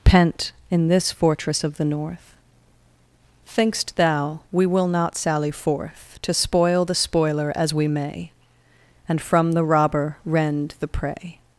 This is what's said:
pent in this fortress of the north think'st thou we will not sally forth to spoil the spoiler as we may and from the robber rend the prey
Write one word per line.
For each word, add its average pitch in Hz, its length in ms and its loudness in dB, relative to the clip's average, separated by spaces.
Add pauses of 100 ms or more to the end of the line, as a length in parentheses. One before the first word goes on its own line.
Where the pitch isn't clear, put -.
pent - 480 4 (180)
in 170 180 0
this 180 240 2
fortress 156 520 0
of 147 140 -4
the 156 80 -2
north 151 460 -6 (1120)
think'st - 520 -2
thou 156 420 0 (120)
we 185 140 2
will 180 220 2
not 175 300 -2
sally 151 340 -2
forth - 720 -6
to - 100 -4
spoil 175 520 2
the 180 100 -4
spoiler 151 640 0
as 156 180 0
we 151 140 0
may 147 420 -6 (760)
and 160 120 0
from 165 340 2
the 165 100 2
robber 151 600 0
rend 151 560 -2
the 160 80 -4
prey - 520 -8 (200)